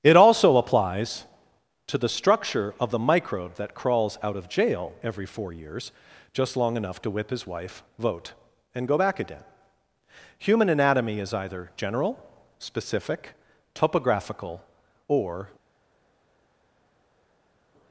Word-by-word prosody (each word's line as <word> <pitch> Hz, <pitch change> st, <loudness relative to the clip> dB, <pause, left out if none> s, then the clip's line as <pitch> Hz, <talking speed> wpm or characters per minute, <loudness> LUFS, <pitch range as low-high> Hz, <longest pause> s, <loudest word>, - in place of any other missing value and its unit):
It 160 Hz, +3 st, +11 dB
also 215 Hz, -, +10 dB
applies 105 Hz, -2 st, +1 dB, 0.6 s
to -, -, -2 dB
the -, -, -1 dB
structure 100 Hz, 0 st, +2 dB
of 125 Hz, -, -1 dB
the 120 Hz, -, -1 dB
microbe 105 Hz, -, +1 dB
that 105 Hz, +2 st, -8 dB
crawls 115 Hz, -5 st, 0 dB
out 105 Hz, -1 st, -4 dB
of 90 Hz, -2 st, -11 dB
jail -, -, 0 dB
every 105 Hz, -4 st, -6 dB
four 100 Hz, -3 st, -9 dB
years 80 Hz, -2 st, -11 dB, 0.4 s
just 130 Hz, 0 st, -2 dB
long 120 Hz, -2 st, +1 dB
enough 95 Hz, -5 st, -7 dB
to 110 Hz, -, -3 dB
whip 105 Hz, +4 st, -5 dB
his 125 Hz, -, -5 dB
wife, 85 Hz, -2 st, -10 dB
vote -, -, -4 dB, 0.4 s
and 125 Hz, 0 st, -5 dB
go 145 Hz, +1 st, +3 dB
back 195 Hz, 0 st, +2 dB
again. -, -, -8 dB, 0.9 s
Human 215 Hz, -1 st, +4 dB
anatomy 135 Hz, -8 st, +3 dB
is 95 Hz, -1 st, -7 dB
either 90 Hz, -2 st, -6 dB
general, -, -, -2 dB, 0.4 s
specific, -, -, -6 dB, 0.4 s
topographical -, -, -1 dB, 0.5 s
or 100 Hz, -9 st, -1 dB
115 Hz, 125 wpm, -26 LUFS, 95-135 Hz, 0.9 s, It